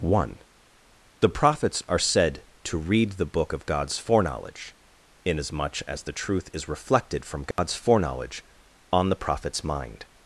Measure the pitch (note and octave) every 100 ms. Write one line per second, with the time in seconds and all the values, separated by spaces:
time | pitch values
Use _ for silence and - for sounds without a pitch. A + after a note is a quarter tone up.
0 | D#2+ G2+ B1 G1+ - _ _ _ _ -
1 | - _ G#2 - D3 D3+ G2+ - - F2
2 | - G2+ E2 C#2+ - - - E2+ D#2+ A2
3 | A2 F#2 D#2+ E2 D2+ D2+ - D2+ D2 -
4 | - A2+ E2+ A#1 G1+ - - - _ _
5 | _ _ F#2 D#2 C#2+ D#2 C#2+ - - C#2+
6 | - C#2+ - F#2+ - E2 - D2+ - B2+
7 | - C#2+ - D2+ C#2 - F2 - - A2+
8 | D2+ B1+ B1 - - - - _ _ F2+
9 | F#2 F#2 - C#2+ D2+ - D#2 C#2+ B1 G#1
10 | - _